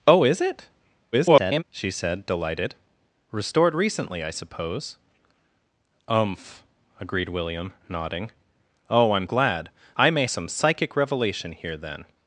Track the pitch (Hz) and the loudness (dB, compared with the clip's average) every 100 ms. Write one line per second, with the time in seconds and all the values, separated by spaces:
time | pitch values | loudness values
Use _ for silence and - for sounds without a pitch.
0 | - 165 160 175 370 - - _ _ _ | 8 6 6 2 -2 -4 -18 _ _ _
1 | _ 120 170 160 95 147 - - 98 - | _ 0 6 6 6 -2 -4 -6 -6 -4
2 | 87 92 - 87 80 80 95 - _ _ | -4 -4 -4 -4 -4 -4 -6 -8 _ _
3 | _ _ _ 107 - 156 170 156 208 - | _ _ _ -8 -2 2 2 2 -2 -4
4 | - 87 80 - - - 82 107 - - | -8 -6 -6 -8 -14 -8 -6 -6 -10 -18
5 | _ _ _ _ _ _ _ _ _ _ | _ _ _ _ _ _ _ _ _ _
6 | - 113 104 90 - - _ _ _ _ | -2 0 0 -4 -12 -20 _ _ _ _
7 | 90 95 90 87 85 85 92 - - 85 | -6 -4 -4 -4 -4 -6 -10 -12 -10 -8
8 | 80 85 110 _ _ _ _ _ _ 117 | -6 -8 -10 _ _ _ _ _ _ 2
9 | 117 98 90 120 135 87 78 _ - - | 4 2 0 0 0 -2 -8 _ -10 2
10 | 139 156 127 - 82 - 151 160 156 143 | 2 2 -2 -4 -8 0 0 0 -4 -2
11 | 139 135 110 87 85 82 85 80 78 73 | -2 0 -2 -2 -10 -10 -10 -8 -10 -12
12 | 80 _ | -16 _